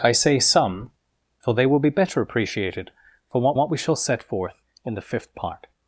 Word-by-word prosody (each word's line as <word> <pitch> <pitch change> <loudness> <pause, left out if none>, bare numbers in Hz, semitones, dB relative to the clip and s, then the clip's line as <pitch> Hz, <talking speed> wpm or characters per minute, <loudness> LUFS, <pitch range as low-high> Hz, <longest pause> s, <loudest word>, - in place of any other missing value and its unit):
I 120 - +6
say 140 +3 +4
"some," 100 -1 +3 0.5
for 120 - -1
they 125 +3 +3
will 145 +2 +4
be 150 +1 +3
better 190 +4 0
appreciated - - -4 0.4
from 125 - -1
what 135 +1 +2
what 145 +3 +1
we 155 - -2
shall 160 +1 0
set 125 -4 0
forth 90 -2 -7 0.3
in - - -6
the - - -9
fifth - - -8
part. - - -10
130 Hz, 205 wpm, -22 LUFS, 120-150 Hz, 0.5 s, I